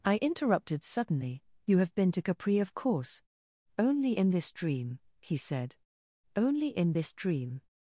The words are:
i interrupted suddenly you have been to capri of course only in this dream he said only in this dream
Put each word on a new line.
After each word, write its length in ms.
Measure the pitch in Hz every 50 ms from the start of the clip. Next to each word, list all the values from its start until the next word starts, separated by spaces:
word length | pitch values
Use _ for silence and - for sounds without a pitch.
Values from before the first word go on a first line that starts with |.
| -
i 140 | 196 202
interrupted 640 | 214 - 302 339 - 302 247 196 156 _ - 160 147 -
suddenly 600 | - - 240 233 - 165 135 127 127 127 135 _ - - - _
you 100 | - 196
have 160 | 180 185 175 _
been 180 | 208 190 180 175
to 80 | 185
capri 360 | - - 175 _ - 202 202 202
of 140 | 202 190 _
course 480 | - - 269 208 139 127 - - - _ _ _ _ _ _ _ _ _ _ _
only 360 | - 214 262 285 285 269 262
in 200 | 226 196 190 190
this 220 | 180 175 160 - -
dream 480 | - 175 160 139 127 123 120 123 - _ - _ _
he 160 | - - 165
said 380 | 139 - - 147 131 123 131 - _ _ _ _ _ _ _ _ _ _ _ _
only 320 | 202 226 269 285 294 302 294
in 240 | - 185 175 170
this 220 | 156 165 151 - -
dream 480 | - - 185 165 135 123 123 123 135 _ _ _ _